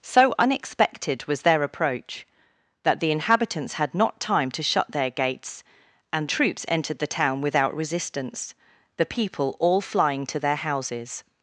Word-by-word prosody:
So 255 0 +6
unexpected 265 +3 +1
was 145 -2 -3
their 165 -3 +6
approach 145 -3 -3 0.6
that - - +3
the 160 -1 +1
inhabitants 210 0 +1
had 150 -3 -2
not 215 +6 +1
time 150 -11 +1
to 155 - -5
shut - - +2
their 135 -3 -1
gates, 130 0 -4 0.5
and 155 -1 -1
troops - - +1
entered 160 -2 -1
the 150 - -1
town 135 -3 0
without 140 -1 +2
resistance, 155 -4 -5 0.4
the 165 - +2
people 185 - -3
all 180 +3 +4
flying 140 -7 0
to 150 - -3
their 145 0 +1
houses. 130 -5 -4
150 Hz, 150 wpm, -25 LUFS, 140-170 Hz, 0.6 s, So